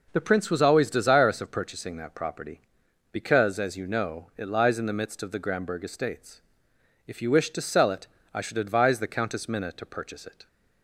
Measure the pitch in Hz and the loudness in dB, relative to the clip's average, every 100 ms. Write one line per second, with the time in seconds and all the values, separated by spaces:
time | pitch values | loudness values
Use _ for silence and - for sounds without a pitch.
0 | _ 170 - 214 - 165 147 156 131 127 | _ -6 2 2 2 4 6 6 4 2
1 | 113 139 120 - 98 - 92 98 92 82 | 4 6 6 2 -6 -6 -6 -10 -10 -10
2 | 78 - 80 76 76 82 _ _ _ _ | -12 -8 -8 -8 -14 -14 _ _ _ _
3 | _ 110 - 143 107 95 98 92 92 110 | _ -12 2 4 4 0 -6 -6 -4 -2
4 | 92 82 85 - 101 107 120 117 113 104 | -4 -8 -14 -12 -4 2 2 2 -4 -4
5 | 107 - 101 101 101 92 87 90 92 - | -6 -8 -10 -6 -6 -6 -6 -8 -10 -8
6 | 120 76 - - _ _ _ _ _ _ | -8 -8 -18 -20 _ _ _ _ _ _
7 | - - 120 147 - - - 180 120 95 | -18 -6 2 2 2 -8 0 2 2 0
8 | - _ _ 104 - 113 101 117 127 120 | -12 _ _ -10 -6 -6 -2 2 2 2
9 | 107 - 113 110 - 110 90 - - - | -4 -4 -4 -6 -6 -6 -6 -10 -14 -12
10 | - - - _ - _ _ _ | -12 -16 -18 _ -20 _ _ _